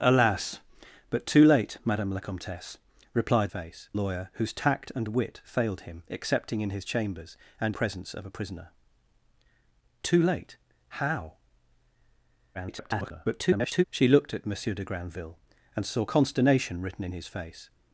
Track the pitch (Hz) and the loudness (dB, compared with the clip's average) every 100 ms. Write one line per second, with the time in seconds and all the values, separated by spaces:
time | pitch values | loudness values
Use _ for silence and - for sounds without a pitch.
0 | 127 131 113 95 - - - - - - | 6 6 4 2 -6 -12 -20 -20 -20 -20
1 | _ 120 - 147 151 143 104 - 117 104 | _ -6 4 8 10 8 2 -4 -2 0
2 | 98 95 - 92 - 90 - - _ _ | -2 -4 -6 -8 -8 -10 -12 -18 _ _
3 | _ 120 - 117 101 98 82 - - 104 | _ -2 2 2 2 -4 -12 -16 -8 -4
4 | 98 90 92 - 110 - 147 139 - 131 | -2 -2 -6 -4 -4 0 0 0 -6 -6
5 | 107 117 104 - - - 113 92 - 82 | -2 -2 -2 -8 -6 -2 -2 -4 -10 -16
6 | - - - 139 - 110 104 98 - 120 | -12 -10 -2 -2 -2 -4 -4 -4 -4 -4
7 | 107 87 85 - - _ 110 104 110 92 | -4 -6 -12 -20 -20 _ -4 -2 -4 -4
8 | - - 95 - 95 85 85 _ _ _ | -10 -12 -12 -10 -8 -8 -14 _ _ _
9 | _ _ _ _ _ _ _ _ _ _ | _ _ _ _ _ _ _ _ _ _
10 | - 175 170 170 - - _ _ _ - | 2 4 4 0 -6 -20 _ _ _ -6
11 | 143 151 80 _ _ _ _ _ _ _ | -4 -4 -8 _ _ _ _ _ _ _
12 | _ _ _ _ _ 92 92 - - 107 | _ _ _ _ _ -10 -10 -10 -6 -6
13 | 98 80 - - - 104 113 - 90 - | -6 -6 -6 -2 0 0 0 0 0 2
14 | 123 139 - 107 107 101 - 101 92 90 | 6 6 4 -6 -6 -4 -4 -4 -6 -6
15 | 87 82 82 - _ _ _ - 101 127 | -8 -8 -12 -14 _ _ _ -6 -4 -2
16 | 104 147 135 - 127 135 - 87 92 - | 2 2 2 4 4 4 2 -6 -6 -6
17 | 92 90 - 98 82 - - _ _ | -8 -8 -10 -10 -12 -14 -20 _ _